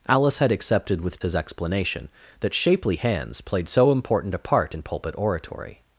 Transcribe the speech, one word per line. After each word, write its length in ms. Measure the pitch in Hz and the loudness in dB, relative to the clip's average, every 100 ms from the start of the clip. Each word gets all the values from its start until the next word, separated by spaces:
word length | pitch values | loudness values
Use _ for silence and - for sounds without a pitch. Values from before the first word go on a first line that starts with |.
| - | 2
Alice 320 | 135 143 - | 2 4 2
had 120 | 135 | 2
accepted 500 | 101 - 104 - 90 | 0 2 0 2 -2
with 180 | 90 - | -2 -4
his 140 | 90 | -2
explanation 720 | 82 - - 85 98 92 - 64 _ - - | -2 -4 -6 -2 -2 -2 -6 -12 _ -20 -6
that 120 | 110 | -4
shapely 420 | - 170 190 196 | 0 2 2 2
hands 460 | - 120 92 58 - | 0 0 0 -4 -10
played 260 | - 95 85 | -4 -4 2
so 240 | - 131 | 4 6
important 440 | 135 - 104 92 | 4 2 0 0
a 40 | 90 | -6
part 360 | - 135 85 | 0 0 0
in 100 | 78 | -8
pulpit 320 | - 82 - - | -8 -6 -6 -2
oratory. 680 | 107 85 - - 76 107 _ | -2 -2 -6 -14 -14 -16 _